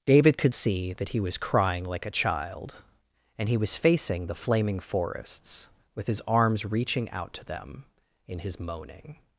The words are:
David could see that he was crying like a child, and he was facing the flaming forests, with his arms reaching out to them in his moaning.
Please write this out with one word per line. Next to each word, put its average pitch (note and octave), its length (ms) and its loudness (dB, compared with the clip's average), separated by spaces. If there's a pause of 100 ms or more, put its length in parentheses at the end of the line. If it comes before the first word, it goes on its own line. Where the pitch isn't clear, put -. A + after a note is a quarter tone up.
David D3 320 8
could B2+ 180 2
see F#2 400 0
that - 160 -6
he A2+ 100 -2
was F#2 180 -2
crying F#2 460 2
like F2+ 220 -6
a G#2+ 60 -8
child, F2 720 -4 (540)
and G#2+ 120 -2
he A#2+ 80 2
was G#2+ 180 0
facing G2 520 2
the - 140 -8
flaming G#2+ 380 0
forests, - 880 -6 (260)
with - 140 -6
his A2 180 -2
arms A2+ 380 4
reaching A2+ 460 -2
out F2+ 240 -8
to - 100 -10
them E2+ 400 -12 (420)
in F2+ 140 -8
his F2+ 180 -6
moaning. E2+ 640 -12 (180)